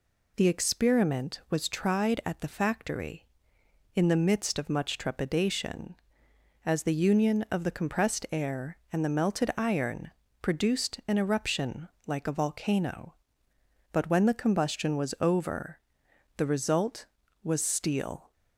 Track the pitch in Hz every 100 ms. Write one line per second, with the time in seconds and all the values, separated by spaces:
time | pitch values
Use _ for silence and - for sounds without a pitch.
0 | _ _ _ - 185 175 - - 233 247
1 | 175 135 131 - _ 160 - - 196 190
2 | 214 226 - 165 151 - 208 226 - 139
3 | 80 - _ _ _ _ _ _ _ -
4 | 175 165 170 208 - - 147 147 143 -
5 | - - 135 156 190 - - - - -
6 | _ _ _ _ _ _ 165 160 - 156
7 | 185 214 220 214 - 180 175 - 156 -
8 | 175 - - 156 143 131 135 - _ 160
9 | 156 147 175 - - - 226 185 120 113
10 | - _ _ _ - 156 214 254 - -
11 | - 202 196 214 - - 135 - 165 _
12 | - 143 156 147 147 - - 202 156 -
13 | - _ _ _ _ _ _ _ _ 160
14 | 156 170 214 233 226 185 151 - 156 147
15 | 139 - 170 180 165 78 - - _ _
16 | _ _ _ - 147 143 135 156 220 -
17 | - _ _ _ 160 156 - - 160 139
18 | - - _ _ _